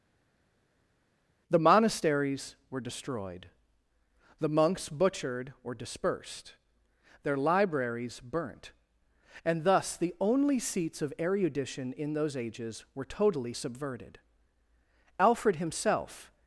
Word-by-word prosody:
The 175 0 +6
monasteries 145 -8 +4 0.2
were 130 - -5
destroyed, 95 -6 -8 0.9
the 155 -1 0
monks 155 +5 +3
butchered 145 -7 -1
or 125 +1 -8
dispersed, - - -6 0.7
their 140 -2 -1
libraries 135 - +1
burnt; 150 +5 -7 0.7
and 165 -1 0
thus 190 -1 +4
the 170 +1 -3
only 265 +7 +3
seats 175 -8 -3
of 150 +1 -4
erudition 150 -8 -1
in 150 0 -5
those 150 -1 -1
ages 115 -2 -8
were 135 - -7
totally 165 - 0
subverted. 125 +1 -8 1.0
Alfred 230 +1 +5
himself 165 -4 -2
150 Hz, 100 wpm, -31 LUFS, 125-180 Hz, 1.0 s, The